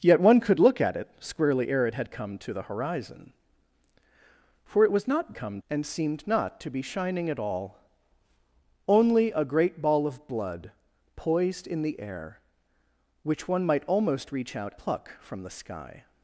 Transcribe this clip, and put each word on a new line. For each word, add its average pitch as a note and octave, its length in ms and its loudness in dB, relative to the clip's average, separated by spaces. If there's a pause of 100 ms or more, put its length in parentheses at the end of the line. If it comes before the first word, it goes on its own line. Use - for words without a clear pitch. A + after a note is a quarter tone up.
Yet E3+ 180 8
one A3 200 8
could G#3 200 2
look B3 220 6
at G2 140 0
it - 140 -8 (100)
squarely C#3+ 500 0
ere C3+ 160 2
it A2+ 80 -2
had B2+ 160 -6
come G2+ 300 -10
to - 140 -10
the F#2+ 100 -6
horizon, B2 720 -8 (1300)
for - 200 2
it G#3+ 80 4
was G3+ 160 0
not D4 280 -4
come G2+ 380 -8
and D3 160 -2
seemed D3+ 420 -4
not F#3 320 -2
to C#3+ 100 -10
be C3 120 -6
shining F3+ 480 -4
at C3 100 -6
all; G2 380 -6 (1080)
only A3+ 460 6
a D3+ 140 0
great D3+ 360 0
ball D3+ 240 2
of C3 220 -8
blood F#2 440 -6 (440)
poised F3+ 520 0
in D#3+ 160 -4
the D#3 160 -4
air, F#2 420 -10 (800)
which - 260 -4
one F#3 180 0
might D3 200 2
almost F3+ 460 0
reach B2+ 260 -6
out G2+ 200 -6
pluck - 340 -6 (100)
from F#2+ 220 -12
the F2+ 80 -12
sky. - 540 -14 (180)